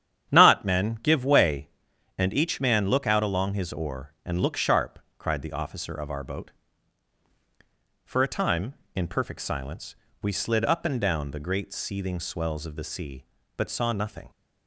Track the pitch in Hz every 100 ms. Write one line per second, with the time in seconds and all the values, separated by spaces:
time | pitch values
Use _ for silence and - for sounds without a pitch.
0 | _ _ _ 147 180 113 98 92 104 113
1 | 151 156 127 143 85 69 71 _ _ _
2 | _ - 95 110 165 - 135 110 98 135
3 | 117 107 104 95 98 98 87 - 78 65
4 | 67 _ - 87 135 - - 107 62 -
5 | _ _ - 76 78 76 76 80 - 76
6 | 73 71 67 71 - _ _ _ _ _
7 | _ _ _ _ _ _ _ _ _ _
8 | _ 127 131 - 180 85 107 - _ -
9 | 87 - 123 85 - 71 67 82 - -
10 | _ _ 104 98 - 113 113 139 165 131
11 | 101 80 71 76 78 95 - - - 98
12 | 92 90 - 85 82 78 78 76 78 -
13 | 76 65 - _ _ - 107 - 117 107
14 | 107 - - _ _ _